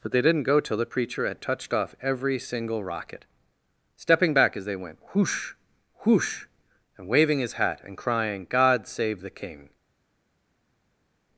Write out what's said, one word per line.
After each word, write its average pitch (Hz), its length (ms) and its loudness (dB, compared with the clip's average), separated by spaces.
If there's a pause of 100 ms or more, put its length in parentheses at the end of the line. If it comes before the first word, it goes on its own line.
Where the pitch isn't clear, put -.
But 135 100 -6
they 127 100 2
didn't 156 220 2
go 139 160 2
till 120 180 -2
the 117 80 0
preacher 120 420 -4
had 98 140 -8
touched - 320 -4
off 107 280 -2
every 135 380 -2
single 113 440 -4
rocket, 90 420 -10 (720)
stepping 165 360 2
back 131 220 4
as 95 100 -6
they 98 120 -4
went 87 220 -10 (140)
whoosh! - 420 0 (500)
whoosh! - 400 2 (520)
and 92 120 -12
waving 147 320 4
his 120 140 -4
hat 92 280 -2
and 95 140 -14
crying, 110 520 -2
"God 127 380 4
save 107 360 -4
the 95 80 -10
King!" 73 400 -12 (1700)